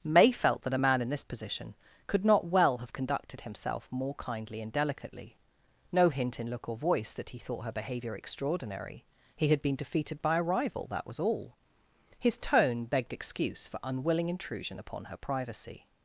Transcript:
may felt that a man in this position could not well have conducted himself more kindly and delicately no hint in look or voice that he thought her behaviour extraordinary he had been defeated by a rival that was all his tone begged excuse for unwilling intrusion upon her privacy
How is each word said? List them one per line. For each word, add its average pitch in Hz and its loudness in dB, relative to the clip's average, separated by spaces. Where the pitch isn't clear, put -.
may 170 10
felt 127 2
that 127 0
a 131 2
man 131 4
in 120 0
this 143 -2
position 110 -6
could 190 0
not 214 6
well 165 4
have 120 -10
conducted - -4
himself 113 -4
more 131 -2
kindly 110 -6
and 110 -8
delicately 139 -4
no 180 6
hint 127 -2
in 117 -4
look 120 -8
or 117 -4
voice 139 0
that - -6
he 120 -10
thought 113 -6
her 117 -4
behaviour 117 -6
extraordinary 104 -4
he 156 2
had 143 4
been 139 0
defeated 151 -4
by 160 0
a 170 0
rival 190 -2
that 98 -4
was 113 -10
all 147 -2
his - 4
tone 127 4
begged 123 0
excuse - -2
for - -8
unwilling 160 0
intrusion - -6
upon 95 -10
her 90 -10
privacy - -4